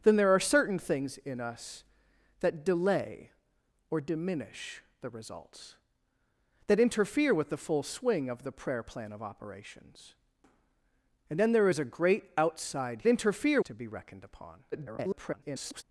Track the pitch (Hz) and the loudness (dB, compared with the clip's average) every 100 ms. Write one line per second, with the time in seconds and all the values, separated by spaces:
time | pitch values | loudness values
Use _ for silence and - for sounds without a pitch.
0 | 220 214 196 190 - 196 - 185 - 143 | 6 6 6 6 6 4 4 -2 0 -2
1 | 135 - 143 123 120 117 - - _ _ | -2 -8 -10 -6 -8 -8 -14 -16 _ _
2 | _ _ _ _ 180 170 156 175 185 170 | _ _ _ _ -2 0 0 2 2 0
3 | 110 - - _ _ _ _ _ _ 160 | -2 -12 -18 _ _ _ _ _ _ -6
4 | 139 160 175 170 107 - - - _ _ | -2 -4 -2 -4 -6 -12 -14 -14 _ _
5 | 131 113 110 87 - - - - _ _ | -12 -12 -14 -16 -16 -20 -20 -20 _ _
6 | _ _ _ _ _ _ - 202 240 220 | _ _ _ _ _ _ 2 4 4 2
7 | 196 - 294 170 147 151 - 151 131 - | 0 2 2 2 0 -6 -2 -2 -2 -4
8 | 247 190 131 120 135 - - 123 - 131 | -2 0 -2 -6 -10 -8 -4 -4 -6 -12
9 | 107 104 107 - 107 95 107 - - - | -12 -10 -10 -10 -14 -14 -16 -20 -20 -20
10 | - _ _ _ _ _ _ _ _ _ | -20 _ _ _ _ _ _ _ _ _
11 | _ _ _ 156 226 226 196 156 127 - | _ _ _ 2 4 6 6 4 -2 0
12 | 175 196 - - 165 160 - 143 127 117 | 2 2 0 0 0 0 -8 -6 -6 0
13 | 226 240 214 - 294 285 - 110 117 104 | 2 4 2 0 2 2 0 -6 -10 -12
14 | - 101 98 - 85 82 _ - 143 220 | -14 -20 -20 -18 -20 -20 _ -10 -8 -6
15 | 185 - - 202 - 139 - - - | -6 -6 -8 -10 -8 -10 -10 -14 -16